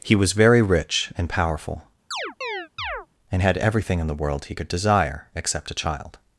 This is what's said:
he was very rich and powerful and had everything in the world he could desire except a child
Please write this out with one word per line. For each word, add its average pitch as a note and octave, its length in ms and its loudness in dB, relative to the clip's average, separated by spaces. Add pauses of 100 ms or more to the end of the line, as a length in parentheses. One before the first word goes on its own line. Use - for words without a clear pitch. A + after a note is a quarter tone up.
he A2+ 120 6
was G2 160 4
very A2+ 320 6
rich F2+ 520 0
and E2+ 140 -2
powerful D#2+ 540 -4 (1500)
and F#2 100 0
had F#2 140 2
everything G#2 420 -2
in E2 80 -4
the D2+ 80 -2
world D2 300 -4
he - 100 -12
could - 160 -8
desire F2+ 680 0
except - 360 -6
a D#2+ 40 -10
child - 460 -6 (200)